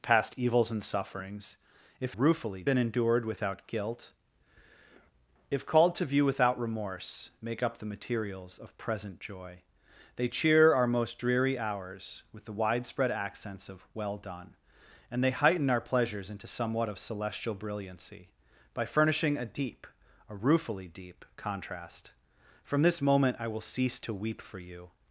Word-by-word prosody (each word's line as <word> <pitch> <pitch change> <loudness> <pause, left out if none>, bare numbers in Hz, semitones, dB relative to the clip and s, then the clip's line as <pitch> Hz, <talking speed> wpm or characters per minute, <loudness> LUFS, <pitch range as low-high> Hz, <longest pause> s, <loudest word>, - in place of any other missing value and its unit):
Past 115 -3 +4
evils 120 -2 +3
and 110 -2 -3
sufferings, 100 +1 -4 0.4
if 130 0 -5
ruefully 120 - +1
and 135 -2 +4
endured 115 0 +2
without 105 -3 -4
guilt, 115 +1 -5 1.4
if 140 -2 -2
called 170 +2 +6
to - - 0
view 140 +1 +3
without 125 -3 +3
remorse, 110 -6 -5
make 115 +1 -6
up 115 -1 -1
the - - -12
materials 105 -3 -5
of - - -17
present 105 -5 -5
joy. 90 -3 -11 0.6
They 125 0 -1
cheer 155 +2 +7
our 125 -2 +4
most 120 -1 0
dreary 125 +2 +2
hours 95 -3 -6
with 105 -1 -17
the 110 - -10
widespread 120 +4 0
accents 100 -3 -6
of 95 -1 -16
'well 105 -1 -4
done,' 90 -3 -12 0.6
and 125 +1 0
they 130 - +5
heighten 145 +1 +4
our 120 -1 +3
pleasures 110 -7 -1
into 105 -1 -10
somewhat 115 -1 -1
of 95 - -9
celestial 105 0 -4
brilliancy, 100 -2 -9 0.5
by - - -1
furnishing 155 -1 +3
a 125 - -4
deep, 125 +3 -6 0.4
a 105 - -11
ruefully 110 - +1
deep, 90 +1 -16
contrast. - - -8 0.5
"From 145 +1 +1
this 170 -2 +5
moment, 140 -3 +4
I 115 - -4
will 110 -1 -5
cease 130 +2 0
to 115 - -5
weep 110 +2 -5
for 95 - -12
you. 90 0 -14
115 Hz, 155 wpm, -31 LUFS, 100-125 Hz, 1.4 s, cheer